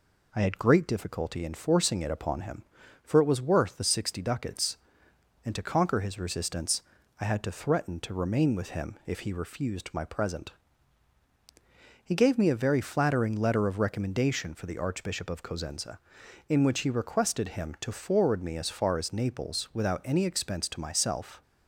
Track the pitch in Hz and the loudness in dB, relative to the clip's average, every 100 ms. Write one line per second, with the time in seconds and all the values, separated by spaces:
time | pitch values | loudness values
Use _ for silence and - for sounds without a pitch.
0 | _ _ _ - 98 - 110 165 165 113 | _ _ _ 0 0 2 6 6 4 -4
1 | - - 82 85 82 80 - 170 - 98 | -4 -6 -4 -4 -6 -6 2 2 4 0
2 | 76 80 - 69 101 - - _ - - | -2 -2 -2 -4 -6 -12 -16 _ -20 -20
3 | - 156 147 127 127 185 110 - 104 - | 4 4 6 2 4 4 4 0 0 0
4 | - - 92 120 - - - - _ _ | -2 -4 -4 -4 -6 -4 -4 -4 _ _
5 | _ _ _ _ - 107 - 160 175 113 | _ _ _ _ -6 -6 0 2 4 2
6 | 98 95 87 - - 87 80 - _ _ | -2 -4 -4 -4 -4 -4 -2 -4 _ _
7 | _ _ 107 107 - - - 160 - 85 | _ _ -2 -2 -2 -4 0 0 0 -8
8 | - 92 90 117 151 101 87 85 78 - | -4 -2 0 4 2 2 -4 -6 -6 -8
9 | - 95 - 87 85 - 135 95 - 82 | -8 -6 -4 -6 -8 -4 -4 -4 -6 -6
10 | 80 - 104 85 - _ _ _ _ _ | -6 -2 -2 -2 -10 _ _ _ _ _
11 | _ _ _ _ _ _ _ _ - _ | _ _ _ _ _ _ _ _ -20 _
12 | _ 180 247 240 190 117 131 143 - - | _ 4 4 6 4 4 4 2 2 2
13 | 147 135 110 107 113 110 104 95 101 - | 4 4 2 2 4 4 2 2 0 0
14 | 98 92 135 131 82 76 87 85 90 92 | -2 2 2 0 -6 -10 -8 -4 -4 -4
15 | - - 87 85 - 87 80 71 - - | -6 -6 -6 -8 -6 -6 -6 -8 -10 -14
16 | _ - - - _ 151 139 131 139 120 | _ -20 -20 -20 _ 4 4 4 0 -2
17 | - - 233 - 95 - 78 78 - - | 0 0 0 -2 -4 -4 -8 -6 -8 -8
18 | - 196 170 98 90 80 78 - 101 85 | 0 2 4 2 -2 -4 -6 0 0 0
19 | 80 101 123 - - - - 113 104 90 | -2 -2 -2 -2 -6 -6 -6 -2 0 0
20 | - 156 190 - - 90 - - 78 78 | 0 0 0 -2 -4 -4 -4 -6 -4 -2
21 | - 71 - - _ _ | 0 -2 -8 -18 _ _